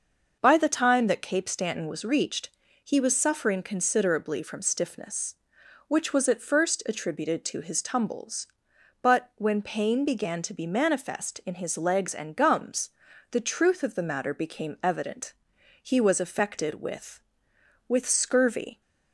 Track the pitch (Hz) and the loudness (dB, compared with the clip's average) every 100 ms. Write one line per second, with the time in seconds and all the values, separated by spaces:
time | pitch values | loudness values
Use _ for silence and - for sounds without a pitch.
0 | _ _ _ _ 247 320 311 - 247 247 | _ _ _ _ 6 8 4 2 4 4
1 | 226 160 - 185 - - 180 170 160 - | 4 0 -2 -4 -4 -4 -4 -4 -6 -6
2 | 214 277 185 - - _ _ _ - 285 | 0 0 0 -4 -10 _ _ _ 0 2
3 | 254 - 302 302 226 190 180 190 - 220 | 4 2 0 0 0 -2 -4 -4 0 2
4 | 190 156 156 143 - - - - 175 - | 2 2 0 -6 -6 -6 -4 -2 -4 -6
5 | - - - - _ _ - - _ 311 | -10 -8 -8 -10 _ _ -20 -20 _ 0
6 | - 277 254 240 - 294 330 - - 214 | 2 0 2 0 2 2 2 -2 -4 -4
7 | - 151 156 165 - 170 165 160 - 247 | -4 -4 -4 -4 -4 -8 -4 -6 -2 -2
8 | 214 - - - - _ _ _ _ _ | -2 -4 -8 -10 -10 _ _ _ _ _
9 | 247 247 - _ 214 208 208 220 214 247 | 4 4 2 _ 0 0 -2 -2 0 2
10 | 285 233 190 170 170 175 165 202 320 294 | 0 -2 -2 -4 -6 -8 -2 0 2 0
11 | - - - - - 175 175 - 170 190 | -4 -8 -8 -8 -10 -8 -6 -2 2 2
12 | 190 - 156 156 302 247 - - - _ | 0 -8 -8 2 2 2 -2 -8 -8 _
13 | - - _ 240 233 - 339 359 254 - | -20 -20 _ -4 -2 2 2 2 -2 -4
14 | 170 139 131 143 160 - 156 - 185 160 | -4 -4 -4 -4 -6 -6 -8 -2 -2 0
15 | 143 - - _ _ _ _ _ - 254 | -6 -8 -14 _ _ _ _ _ 0 4
16 | 208 180 180 - 208 - 151 143 139 - | 4 2 -2 -2 -2 -2 -6 -4 -8 -8
17 | - - _ _ _ _ _ _ _ 247 | -14 -20 _ _ _ _ _ _ _ 0
18 | - - - 254 254 - - - _ _ | 2 0 4 4 4 2 -10 -14 _ _
19 | _ | _